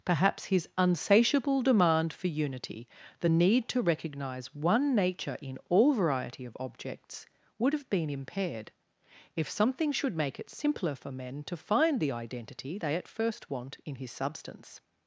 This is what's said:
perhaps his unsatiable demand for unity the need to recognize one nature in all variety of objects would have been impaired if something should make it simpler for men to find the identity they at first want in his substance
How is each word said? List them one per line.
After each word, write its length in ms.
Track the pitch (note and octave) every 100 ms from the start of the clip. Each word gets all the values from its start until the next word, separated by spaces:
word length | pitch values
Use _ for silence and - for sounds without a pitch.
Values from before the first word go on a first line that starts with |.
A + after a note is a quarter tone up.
perhaps 420 | - D#3 F#3+ -
his 220 | - F#3 - -
unsatiable 800 | F3+ F3+ - G#3 A#3 C#4+ C#4 C4+
demand 500 | B3+ A3 F3 D#3+ D#3+
for 140 | -
unity 640 | F#3 D3+ C#3+ B2+ - A2 A#2+ - - _
the 100 | E3+
need 400 | E3 F3 A#3+ -
to 140 | B3+
recognize 720 | F#3 D#3+ D#3+ C#3+ C3+ B2+ B2
one 400 | D3 D#3 A3 C#4+
nature 420 | A#3+ F#3 F3+ - B2+
in 160 | C3+ C3 _
all 240 | F3+ C#4
variety 540 | B3 E3+ C3 B2 - B2
of 100 | -
objects 680 | C3 A#2 C#3 - _ - - _ _ _
would 160 | B3
have 160 | D4 C4+
been 180 | F#3 D#3
impaired 640 | C#3 C3 G3 F#3 A2+ A2 _ _ _ _ - - -
if 140 | D3+
something 420 | - A3+ B3+ D4+
should 240 | C4+ C4+ E3
make 240 | C#3+ -
it 80 | -
simpler 460 | - D4 D4 E3
for 180 | C#3 C#3+
men 320 | C3 B2+ C#3
to 120 | D3 E3
find 440 | - A3+ D#4+ C#4
the 120 | D3
identity 680 | A#2+ A#2 A#2+ A2+ - C3+ G3
they 180 | D#3+
at 140 | D#3+ -
first 420 | - A3+ - -
want 280 | C3 C3 - -
in 100 | B2
his 160 | B2+
substance 720 | - C#3 D3+ - - - - _ _